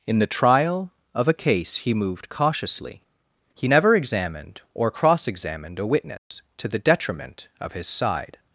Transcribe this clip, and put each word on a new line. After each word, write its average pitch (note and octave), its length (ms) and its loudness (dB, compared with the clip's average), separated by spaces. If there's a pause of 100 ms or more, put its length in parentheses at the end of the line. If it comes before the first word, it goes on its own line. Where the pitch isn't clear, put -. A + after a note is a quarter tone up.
In A2 100 2
the G#2+ 100 4
trial E3 640 2 (220)
of B2 140 0
a D#3+ 60 2
case F#2+ 440 0
he - 160 -2
moved G2 360 -2
cautiously. - 720 -4 (500)
He - 140 -4
never D#3+ 300 6
examined F#2 640 -4 (120)
or A2+ 180 0
cross D#3+ 380 2
examined E2 520 -6
a G2+ 80 -4
witness - 560 -4 (140)
to - 100 -8
the G#2 120 -2
detriment - 680 -2 (140)
of F#2+ 100 -8
his F2 160 -8
side. - 500 -4 (160)